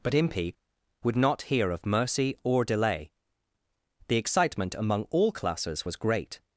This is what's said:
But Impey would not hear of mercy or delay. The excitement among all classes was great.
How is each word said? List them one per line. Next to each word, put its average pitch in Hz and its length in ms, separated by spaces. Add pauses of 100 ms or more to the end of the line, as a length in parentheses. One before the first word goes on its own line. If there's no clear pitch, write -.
But 123 100
Impey 139 420 (480)
would 117 120
not 131 280
hear 110 280
of 85 140
mercy 127 580
or 127 220
delay. 107 460 (960)
The 117 80
excitement 113 580
among 107 360
all 202 220
classes 85 540
was 87 120
great. 110 440 (160)